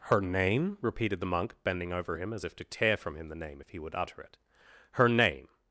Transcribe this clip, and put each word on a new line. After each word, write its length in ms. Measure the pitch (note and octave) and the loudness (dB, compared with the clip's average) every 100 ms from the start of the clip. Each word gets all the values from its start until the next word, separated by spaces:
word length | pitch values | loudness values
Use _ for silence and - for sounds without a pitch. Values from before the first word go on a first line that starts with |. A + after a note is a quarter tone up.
"Her 160 | - A2 | 4 2
name!" 560 | F#2 F#2+ F#2 A#2 F#3 G3+ | 4 2 4 4 0 -2
repeated 380 | A2+ - A2 F#2+ | -4 0 -2 -2
the 60 | |
monk, 300 | F#2 F2 F#2 - | 0 0 -2 -4
bending 300 | F#2+ F#2 F2 | -2 -2 -4
over 240 | F2+ F2 E2 | -4 -4 -4
him 160 | F#2+ | -4
as 120 | A2 | -6
if 120 | F2 - | -8 -10
to 80 | |
tear 320 | F2 - A2+ G#2 | -14 0 2 2
from 200 | - D2+ | -4 -10
him 120 | D#2+ | -10
the 80 | D#2+ | -8
name 240 | D#2 C#2+ | -10 -12
if 100 | C#2+ | -14
he 100 | F2+ | -10
would 160 | D#2 | -6
utter 260 | F#2 E2 - | -4 -4 -6
it; 160 | - - _ _ - - _ | -20 -20 _ _ -20 -20 _
"her 160 | - A#2+ | 2 4
name! 400 | A#2 A2 C#2 - _ _ | 6 4 2 -14 _ _